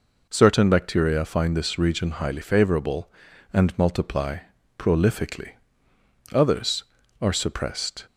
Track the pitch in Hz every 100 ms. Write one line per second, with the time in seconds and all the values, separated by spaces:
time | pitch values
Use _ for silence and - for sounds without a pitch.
0 | _ _ _ - 110 - 101 90 - 90
1 | 80 78 80 85 82 80 - - 85 80
2 | 85 80 71 69 - 101 101 82 69 71
3 | - _ - - _ 98 92 - 87 92
4 | - 71 69 78 - _ _ - - 82
5 | 101 - - - - _ _ _ _ _
6 | _ _ - 123 143 85 - - _ _
7 | _ _ 98 - - - - - - -
8 | -